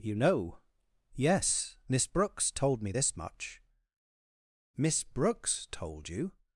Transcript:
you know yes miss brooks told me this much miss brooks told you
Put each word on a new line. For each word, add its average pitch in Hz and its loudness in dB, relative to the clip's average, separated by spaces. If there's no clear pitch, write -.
you 107 -4
know 117 2
yes - 2
miss 131 2
brooks - 0
told 135 2
me 98 -4
this 131 0
much - -10
miss 156 2
brooks - -2
told 78 -10
you 143 -4